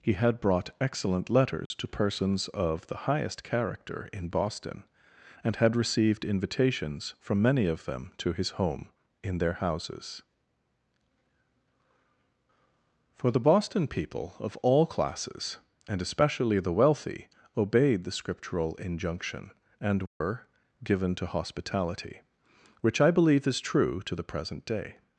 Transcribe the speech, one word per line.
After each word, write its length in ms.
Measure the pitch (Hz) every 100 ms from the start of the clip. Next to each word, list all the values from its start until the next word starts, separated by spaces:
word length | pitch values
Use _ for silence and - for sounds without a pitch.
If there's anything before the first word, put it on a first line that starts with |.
He 120 | -
had 260 | 92 120 117
brought 320 | 101 90 - _
excellent 480 | 135 - 101 90 90
letters 460 | 123 131 80 -
to 120 | - -
persons 600 | - 101 - 95 98 -
of 380 | 101 85 80 -
the 180 | -
highest 380 | - 147 107 -
character 640 | - 120 104 - - 80 -
in 180 | 92 87
Boston, 540 | 92 101 - - - - _ _ _ - -
and 140 | 117 104
had 180 | 113 117
received 480 | 113 - 110 107
invitations 920 | 90 98 95 - 131 127 76 71 - -
from 220 | - 101
many 240 | 117 139 92
of 180 | 80 -
them 280 | 65 - -
to 140 | 90
his 200 | 87 92
home 400 | - 90 67 - _ _ _
in 160 | 95 87
their 160 | 85
houses 680 | 90 90 82 - - - - _ _ _ _ _ _ _ _ _ _ _ _ _ _ _ _ _ _ _ _ _ _ _ _ _ _ _ _ _
for 180 | - 127
the 80 | 120
Boston 460 | 131 196 - 214 147
people 460 | - 76 - 82 -
of 160 | 107 -
all 240 | 123 139 160
classes, 720 | - 69 - - - - - _ _ -
and 100 | 98
especially 580 | 90 - 147 - 120 101
the 140 | 90
wealthy, 560 | 85 139 147 - - - _ _ -
obeyed 480 | 104 117 143 101 92
the 60 |
Scriptural 640 | - - 90 - 90 80 -
injunction, 720 | 95 82 90 87 - - - _ _ _
and 240 | 104 101
were 440 | 92 _ 85 120 _ _ _ _ -
"given 280 | 98 92 92
to 100 | 85
hospitality;" 960 | 87 - - - 101 87 - - - _ _ _ _ _ _
which 220 | 113 -
I 100 | 147
believe 340 | 175 165 139 135
is 140 | 120
true 400 | - 156 76 80
to 120 | - 90
the 80 |
present 400 | 85 78 - 78
day. 360 | - 107 - - _